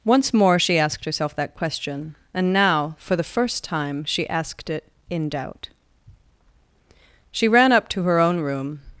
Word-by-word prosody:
Once 260 +4 +3
more 195 -5 +6
she 175 -1 +3
asked 150 -1 -1
herself 150 -1 -3
that 145 -1 -5
question, 150 -2 -6 0.2
and 185 0 0
now, 160 -6 +3
for 185 - -2
the 170 - -2
first 240 +8 -2
time, 145 -3 -5
she 160 +2 -1
asked 160 -1 -5
it 155 -2 -5 0.3
in 160 -3 -3
doubt. 145 -3 -8 1.6
She 225 - +1
ran 245 +3 +7
up 230 -3 +5
to 190 - -3
her 175 -1 +3
own 170 +1 +3
room 140 -1 -5
165 Hz, 165 wpm, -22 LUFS, 150-185 Hz, 1.6 s, ran